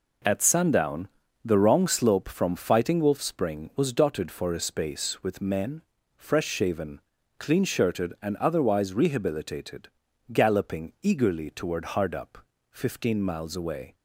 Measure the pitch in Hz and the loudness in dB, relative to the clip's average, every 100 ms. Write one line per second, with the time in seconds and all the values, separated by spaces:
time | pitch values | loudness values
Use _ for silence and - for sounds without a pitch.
0 | _ _ 104 101 - 165 180 107 76 76 | _ _ 0 2 2 2 4 2 0 -6
1 | 98 _ _ _ - 101 107 139 185 - | -10 _ _ _ 2 6 6 6 4 2
2 | 117 95 - - 92 90 - 113 117 170 | 4 2 0 -2 -2 -2 2 2 4 2
3 | 151 139 - - 87 76 78 - 135 120 | 2 0 -4 -4 -6 -4 -8 -4 -2 2
4 | 147 - 85 - 90 85 - - 78 69 | 0 0 -8 -4 -4 -2 -4 -4 -6 -4
5 | - - 95 - 98 98 104 160 _ _ | -8 -6 -8 -6 -4 -2 -4 -8 _ _
6 | _ _ - 151 - - 95 80 76 71 | _ _ 0 0 0 -2 -2 -2 -8 -12
7 | _ _ _ _ - 170 190 - 92 87 | _ _ _ _ 0 0 2 0 0 0
8 | 87 - 104 104 147 165 120 101 95 95 | -6 -6 -8 -2 0 2 2 2 0 0
9 | 170 139 90 78 - 73 - - - _ | 0 0 -4 -4 -8 -10 -10 -18 -20 _
10 | _ _ - 117 113 101 - 82 80 _ | _ _ -4 2 4 4 0 -8 -10 _
11 | 202 170 113 82 76 - 90 82 80 107 | -2 2 2 2 -6 -8 -4 -4 -2 0
12 | 95 76 58 - _ _ _ - 123 - | 0 -2 -10 -18 _ _ _ -6 -6 -2
13 | 120 107 95 82 82 87 85 71 65 _ | -2 0 -2 -4 -6 -6 -6 -6 -10 _